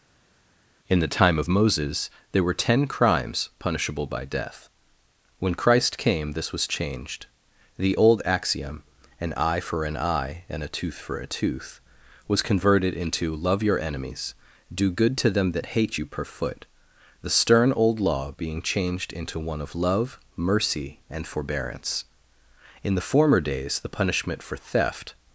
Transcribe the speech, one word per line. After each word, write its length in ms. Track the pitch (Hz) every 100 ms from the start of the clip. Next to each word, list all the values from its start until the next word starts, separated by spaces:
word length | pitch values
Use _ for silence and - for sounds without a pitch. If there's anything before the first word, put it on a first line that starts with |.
| _ _ _ _ _ _ _ _ _
In 100 | 92
the 100 | 78
time 300 | - 92 80
of 100 | 76
Moses, 640 | 95 110 80 73 73 - - _
there 100 | 98
were 120 | 90
ten 320 | 87 - 123 143
crimes 640 | - 117 80 58 - - _
punishable 480 | 92 80 - 76 69
by 180 | 60
death. 440 | 69 69 - - - _ _ _ _ _ _ _
When 160 | 92
Christ 420 | 87 120 120 - -
came 360 | - 82 76
this 200 | 76 -
was 140 | - -
changed; 600 | - 76 65 78 - - _ _ _ _ -
the 160 | 95
old 260 | - 110 113
axiom" 580 | 90 92 - - 71 73 _ _ - _
an 120 | 85
eye 260 | - 80 85
for 240 | - 82
an 120 | 78 71
eye, 460 | 85 80 67 87 -
and 120 | 78
a 80 | 73
tooth 280 | - 87 -
for 220 | - -
a 80 | -
tooth" 540 | - 92 65 - - _ - - - -
was 140 | 101
converted 520 | - 98 101 98 90
into" 380 | 85 85 - 82 78 85
Love 140 | 101
your 160 | 107 92
enemies, 560 | 80 69 65 67 - - - _ _
do 160 | 92 98
good 260 | 90 113 131
to 120 | 117
them 220 | 101 95
that 240 | 85 - 117
hate 220 | 110 -
you 80 | 76
per 180 | -
foot 400 | 71 - - - - _ _ _ - _
the 80 | -
stern 420 | - - 117 123
old 260 | - 113 110
law 320 | 92 71 69
being 320 | - 82 80
changed 500 | - 104 90 90 -
into 260 | - 82 82
one 220 | 80 76
of 140 | 71
love, 440 | 85 90 98 127 - _
mercy 640 | - 87 107 - 78 69 73 _
and 160 | 78 80
forbearance 800 | - 71 73 64 - - - - _ _ _ _ _ - -
In 120 | 104
the 100 | 95
former 340 | - 139 156 104
days 400 | 71 67 69 -
the 80 | -
punishment 520 | - 92 - - 82
for 160 | - -
theft 560 | - 117 67 - - - _